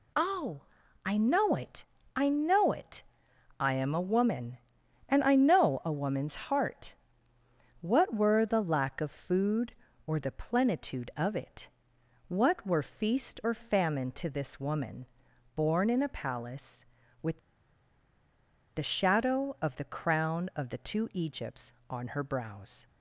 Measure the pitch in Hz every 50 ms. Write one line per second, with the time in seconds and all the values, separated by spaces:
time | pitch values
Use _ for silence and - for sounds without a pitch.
0 | _ _ _ 294 330 381 392 370 311 208 151 139 - _ _ _ _ _ _ _
1 | _ 190 202 208 220 240 311 381 427 403 247 135 123 - - - - _ _ _
2 | _ - _ 262 285 285 285 294 302 320 370 415 415 262 165 - - _ - -
3 | - - _ _ _ _ _ _ _ - - _ 135 135 131 131 135 139 151 170
4 | 185 185 214 233 247 233 160 123 120 120 123 - _ _ _ _ _ _ _ _
5 | - - 269 285 - 277 277 269 269 285 349 381 294 160 135 - - 165 151 143
6 | 143 139 135 135 139 147 - - - - 277 285 233 139 - _ - - - _
7 | _ _ _ _ _ _ _ _ _ _ _ _ _ _ _ - - 165 214 285
8 | 370 466 269 208 208 208 214 220 226 208 226 220 208 165 160 147 135 135 - -
9 | 156 147 - - - - 180 185 196 202 214 226 247 233 - - - _ _ _
10 | - - 156 156 - 135 - - - - - 240 262 247 180 - - - - 127
11 | 123 - - - 156 202 220 165 - - _ - - - _ _ _ _ _ _
12 | _ _ _ _ _ - 175 185 233 294 370 - - 202 175 156 143 - - -
13 | 214 214 240 269 - - - - - 233 226 - - - - 196 175 160 151 135
14 | 127 127 - - - 156 135 143 139 - - - 135 143 151 156 127 104 104 123
15 | 123 _ _ _ _ _ _ _ _ _ _ - 156 156 160 175 196 220 240 254
16 | 285 277 - - - 135 123 120 120 120 127 143 - - - - - - _ _
17 | _ _ _ _ - 160 160 - _ _ _ _ _ _ _ _ _ _ _ _
18 | _ _ _ _ _ _ _ _ _ _ _ _ _ _ _ - 147 - - -
19 | - 185 190 220 233 254 262 269 277 277 269 _ - 147 - - 139 - - -
20 | - 175 160 156 160 160 160 170 180 185 _ - 135 120 - - _ - - 214
21 | 226 - - 180 165 156 - - 117 113 - - - - _ _ _ _ 131 120
22 | 123 120 - 143 139 139 139 127 117 110 101 101 98 - - - - _ _ _